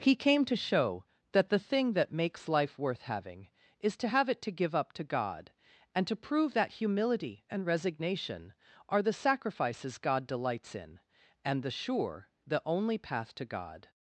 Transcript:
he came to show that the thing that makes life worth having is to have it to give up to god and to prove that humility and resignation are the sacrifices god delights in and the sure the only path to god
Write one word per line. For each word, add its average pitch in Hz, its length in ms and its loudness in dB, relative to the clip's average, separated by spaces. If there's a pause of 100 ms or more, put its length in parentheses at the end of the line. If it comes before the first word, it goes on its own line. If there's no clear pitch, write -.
he 269 140 6
came 285 300 4
to 247 100 0
show 120 500 2 (260)
that 190 180 4
the 202 100 4
thing 262 320 2
that 180 200 2
makes 165 360 -2
life 147 320 2
worth 131 240 -2
having 95 460 -6 (300)
is 208 180 0
to 247 100 -2
have 247 240 2
it - 140 -2
to 180 160 -8
give 170 140 0
up 151 200 -2
to 170 100 -8
god 98 480 -4 (420)
and 185 140 0
to 220 80 -2
prove 294 400 -2
that 226 200 0
humility 208 760 -2
and 190 160 -4
resignation 160 880 -4 (340)
are 208 140 2
the 208 120 0
sacrifices 143 840 -2
god 131 300 0
delights 123 480 -4
in 87 240 -12 (440)
and 139 200 0
the 131 80 -4
sure 113 560 -4 (180)
the 147 180 -2
only 214 360 0
path 117 360 -4
to 131 100 -6
god 87 440 -10 (220)